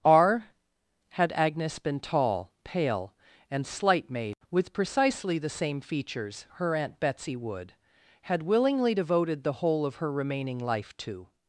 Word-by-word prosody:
r 175 +9 +8 0.6
Had 175 -2 +2
Agnes 160 0 +1
been 145 -3 -2
tall,, 115 - 0
pale, 110 - -2 0.4
and 135 -1 -3
slight 190 -6 +3
made, 115 -5 -5
with 180 +1 +1
precisely 200 -3 +2
the 155 -1 -4
same 145 -3 -3
features, 125 -8 -6
her 170 -2 -1
aunt 150 -2 -3
Betsy 145 -1 -2
would, 105 -7 -8 0.5
had 175 -3 -1
willingly 240 - +4
devoted 170 -6 +1
the 150 - 0
whole 155 -1 +1
of 140 - -5
her 155 -3 -3
remaining 135 -2 -3
life 115 -3 -3
to. 95 -4 -9
155 Hz, 145 wpm, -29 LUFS, 125-175 Hz, 0.6 s, r